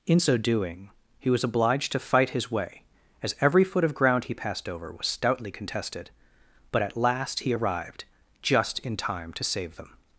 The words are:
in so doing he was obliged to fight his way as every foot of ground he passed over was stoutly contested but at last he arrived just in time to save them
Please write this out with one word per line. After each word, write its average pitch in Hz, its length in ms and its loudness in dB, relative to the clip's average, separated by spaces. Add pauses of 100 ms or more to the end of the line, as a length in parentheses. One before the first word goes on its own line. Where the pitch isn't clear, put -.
in 170 120 6
so 143 200 4
doing 98 540 -2 (280)
he - 100 -2
was 123 140 4
obliged 117 480 2
to 131 80 -2
fight 131 300 4
his 117 200 -4
way 104 340 -4 (380)
as - 200 -4
every 160 240 6
foot 185 180 0
of 156 100 0
ground 127 320 4
he 123 80 -6
passed - 360 -6
over 85 240 -8
was - 140 -6
stoutly 120 440 0
contested 92 640 -8 (600)
but 107 120 2
at 101 120 -4
last 123 440 0
he 123 140 0
arrived 98 520 -2 (400)
just - 380 2
in 113 160 -4
time 85 380 -6
to - 100 -6
save 87 320 -6
them - 200 -16 (220)